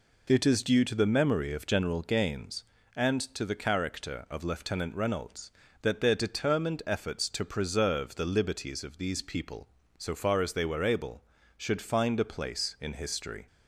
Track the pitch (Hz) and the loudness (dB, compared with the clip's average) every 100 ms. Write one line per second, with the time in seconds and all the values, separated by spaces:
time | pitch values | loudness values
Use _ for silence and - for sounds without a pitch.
0 | _ _ - 131 139 117 - 123 123 110 | _ _ 4 6 6 4 6 4 4 2
1 | 107 123 151 98 71 76 - 98 90 85 | 4 4 4 2 0 -4 0 2 2 -2
2 | - 113 95 67 73 - - _ _ - | 0 2 2 -2 -8 -12 -14 _ _ 0
3 | 127 135 - - 104 104 113 98 80 - | 0 0 -4 -6 -4 -2 2 2 0 -4
4 | - 64 - 78 85 82 - 92 85 - | -8 -8 -6 -4 -2 -4 -4 -4 -2 -2
5 | 113 92 60 - - _ - _ 110 104 | -2 -2 -6 -14 -18 _ -20 _ -2 2
6 | 120 110 113 - 143 156 165 160 - 101 | 2 4 0 -2 0 2 0 -4 -2 -4
7 | 82 - - - 95 - 92 101 104 76 | -4 -6 -6 -4 -4 -2 0 2 2 2
8 | 65 - 85 101 92 82 67 67 73 76 | -2 -4 2 2 2 -4 -6 -8 -10 -6
9 | 92 92 - 87 - 58 - _ _ _ | -4 -4 -4 -6 -6 -12 -14 _ _ _
10 | - 80 101 98 90 - 82 78 101 120 | -8 -2 2 2 2 0 -2 0 2 0
11 | 67 57 _ _ _ _ - 101 - 117 | -2 -10 _ _ _ _ -4 -4 0 2
12 | 117 117 107 - 69 60 - - 76 71 | 2 2 -2 -2 -6 -4 -6 -4 -8 -6
13 | 85 - - 53 - _ | -6 -6 -8 -12 -14 _